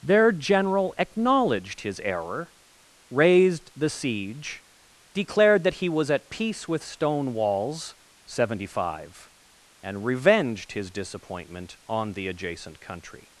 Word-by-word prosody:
Their 220 +5 +7
general 195 - +1
acknowledged 185 - +1
his 100 -4 -7
error, - - -5 0.6
raised 175 +4 +5
the 155 +3 -1
siege, 115 +1 -6 0.5
declared 210 +1 +5
that 185 -1 +2
"he 180 - -2
was 155 -2 -1
at 140 -2 -1
peace 220 -2 -5
with 160 -2 -3
stone 145 -4 -2
walls," 110 +8 -2 0.3
seventy 110 -5 -3
five - - -15 0.5
and 100 +2 -8
revenged 125 - +2
his 100 -3 -7
disappointment 90 -2 -11
on 110 -1 -3
the 95 -1 -7
adjacent 90 -2 -9
country. - - -16
140 Hz, 120 wpm, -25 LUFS, -, 0.6 s, Their